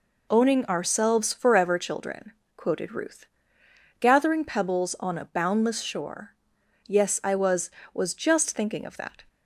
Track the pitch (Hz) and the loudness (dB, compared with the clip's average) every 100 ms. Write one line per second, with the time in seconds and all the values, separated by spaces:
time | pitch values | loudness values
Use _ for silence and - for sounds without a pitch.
0 | _ _ _ 220 262 262 240 175 180 - | _ _ _ 4 4 2 0 -2 -2 0
1 | 220 226 220 - 254 208 175 175 - 151 | 2 2 0 0 4 4 4 0 -2 -8
2 | - - - _ _ - - 160 156 226 | -8 -12 -16 _ _ -6 -4 -4 -4 -8
3 | - - - _ _ _ _ _ _ _ | -10 -14 -20 _ _ _ _ _ _ _
4 | 240 277 311 320 302 220 185 180 180 - | 4 4 4 -2 -2 -4 -2 0 -2 -4
5 | 185 170 - 175 175 214 226 220 - 180 | -6 -6 -6 -2 0 0 0 -2 -8 -8
6 | 147 - 214 _ _ _ _ _ - 202 | -10 -12 -18 _ _ _ _ _ 0 2
7 | 196 - 196 196 196 180 - - - - | 2 0 -2 0 2 0 -4 -14 -12 -4
8 | 185 - 311 320 - - 214 160 - - | -4 -2 2 2 2 -2 -4 -6 -10 -12
9 | - - - _ | -14 -14 -20 _